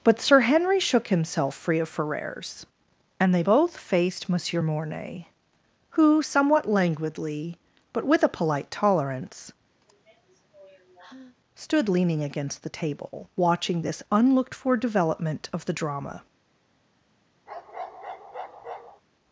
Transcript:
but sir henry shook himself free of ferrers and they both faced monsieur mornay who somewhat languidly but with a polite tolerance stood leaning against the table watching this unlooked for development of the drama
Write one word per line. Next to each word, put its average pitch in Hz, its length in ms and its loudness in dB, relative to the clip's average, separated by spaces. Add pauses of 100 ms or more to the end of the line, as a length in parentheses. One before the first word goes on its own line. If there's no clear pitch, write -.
but 226 160 6
sir 277 220 6
henry 339 380 2
shook 247 300 0
himself 160 460 0
free 160 240 -2
of 165 80 -2
ferrers - 760 -8 (540)
and 185 160 4
they 170 80 2
both 240 360 4
faced - 520 -2
monsieur 170 320 -2
mornay 156 680 -6 (680)
who 311 300 4
somewhat 285 480 2
languidly 160 880 -2 (360)
but - 120 -4
with 311 180 4
a 302 60 4
polite 151 420 -2
tolerance 139 800 -2 (2000)
stood 294 320 -2
leaning 180 340 2
against 147 400 -6
the - 60 -10
table - 680 -8
watching 175 440 0
this - 220 -6 (100)
unlooked 254 420 4
for 254 220 0
development 180 760 -2
of 170 120 -8
the 175 80 -4
drama 143 500 -6 (3000)